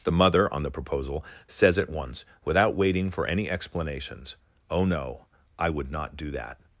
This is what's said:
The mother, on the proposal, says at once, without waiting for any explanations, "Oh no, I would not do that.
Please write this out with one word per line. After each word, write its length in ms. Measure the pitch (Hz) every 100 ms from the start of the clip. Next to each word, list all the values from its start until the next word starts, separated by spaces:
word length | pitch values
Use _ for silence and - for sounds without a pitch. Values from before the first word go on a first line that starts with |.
The 80 | -
mother, 400 | 85 92 87 101
on 120 | 73
the 80 | 71
proposal, 520 | - - 69 67 69 - -
says 320 | - - 98 87
at 120 | -
once, 360 | 78 65 62 - _
without 320 | - 85 107
waiting 360 | 90 95 92 92
for 160 | 87 -
any 200 | 90 87
explanations, 880 | 87 - 87 80 69 - 58 65 - _ _ _
"Oh 160 | 85
no, 440 | 95 82 65 60 _ _ _ -
I 100 | 85
would 220 | 73 67
not 260 | 76 76 71
do 140 | 76
that. 300 | 67 58 - _ _